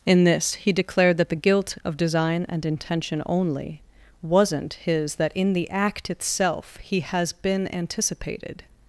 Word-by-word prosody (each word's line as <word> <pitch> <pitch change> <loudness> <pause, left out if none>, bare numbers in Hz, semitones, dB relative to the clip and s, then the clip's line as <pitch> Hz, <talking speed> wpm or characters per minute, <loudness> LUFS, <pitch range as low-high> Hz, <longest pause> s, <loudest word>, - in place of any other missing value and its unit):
In 180 -1 +7
this 170 -1 +4
he 205 - +1
declared 180 -1 +3
that 175 - +2
the 165 - -1
guilt 195 +4 +2
of 165 -4 -5
design 165 +1 +1
and 165 -2 -5
intention 155 0 -3
only 165 -4 -2 0.4
wasn't 165 -4 +2
his 155 -3 -2
that 155 -1 0
in 190 +1 +2
the 175 -3 -2
act 200 0 -2
itself 180 0 -1
he 190 -2 -2
has 175 +3 -2
been 195 -1 -2
anticipated. 180 +5 -4
175 Hz, 155 wpm, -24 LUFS, 160-190 Hz, 0.4 s, In